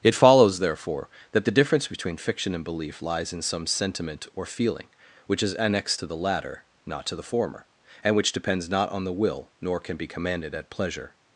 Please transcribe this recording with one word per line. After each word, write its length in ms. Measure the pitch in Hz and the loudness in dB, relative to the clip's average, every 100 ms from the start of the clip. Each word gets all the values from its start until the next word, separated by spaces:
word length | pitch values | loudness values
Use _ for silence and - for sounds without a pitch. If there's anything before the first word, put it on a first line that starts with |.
It 120 | 113 | 4
follows, 440 | - 131 131 107 90 | 8 10 10 8 6
therefore, 500 | 92 78 - 73 - - - | -2 -2 -6 -6 -8 -18 -2
that 140 | 110 | 0
the 60 | 104 | 4
difference 360 | 107 143 151 - | 4 4 2 0
between 300 | - 92 82 | -6 -6 -4
fiction 380 | - 107 101 | -6 -4 -4
and 80 | 87 | -4
belief 380 | 82 82 78 - | -6 -6 -8 -8
lies 300 | 80 82 85 | -6 -4 -4
in 100 | 87 | -6
some 260 | - 85 82 | -6 -6 -4
sentiment 600 | - 98 - 82 76 - | -2 -2 -4 -8 -8 -12
or 100 | - | -10
feeling, 420 | 90 - 117 76 - _ - - - | -10 -2 -2 -2 -12 _ -20 -20 -4
which 160 | 98 | 0
is 100 | 104 | 0
annexed 460 | 92 110 101 - - | 0 0 0 -2 -6
to 80 | 82 | -4
the 100 | 82 | -4
latter, 480 | 95 90 71 - _ _ - | -2 -2 -4 -14 _ _ -10
not 180 | 76 - | -8 -6
to 80 | |
the 80 | 82 | -8
former, 440 | - 120 92 53 - _ _ - | -4 -2 -2 -6 -20 _ _ -2
and 120 | 107 | 2
which 180 | 104 98 | 4 2
depends 360 | 104 101 92 85 | -2 -2 -2 0
not 220 | 95 101 | 0 0
on 140 | 98 | -2
the 80 | 92 | -4
will, 380 | 90 104 65 - _ | 0 0 0 -10 _
nor 180 | 92 87 | -4 -4
can 180 | - 80 | -4 -6
be 100 | |
commanded 480 | 80 - 87 87 78 | -6 -4 -4 -4 -6
at 140 | 78 - | -10 -10
pleasure. 460 | - 92 76 65 _ _ | -4 -4 -4 -12 _ _